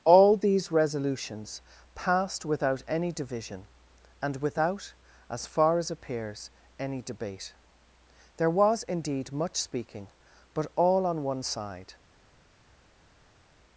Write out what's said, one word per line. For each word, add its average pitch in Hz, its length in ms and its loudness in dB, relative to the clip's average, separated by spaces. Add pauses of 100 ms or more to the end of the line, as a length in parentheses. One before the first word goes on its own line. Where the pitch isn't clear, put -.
All 196 320 10
these 196 360 2
resolutions 139 880 -2 (320)
passed 185 500 -2
without 143 440 0
any 170 240 -2
division, 120 560 -8 (520)
and 143 180 -4
without, 156 580 -2 (340)
as 120 160 -8
far 160 320 2
as 170 140 -4
appears, 113 580 -8 (300)
any 135 240 -6
debate. 104 500 -10 (840)
There 165 120 2
was, 208 340 4
indeed, 147 480 -4
much 151 260 -4
speaking, 110 540 -8 (440)
but 156 200 -2
all 185 300 4
on 170 160 -2
one 135 220 -4
side. 101 520 -10 (1800)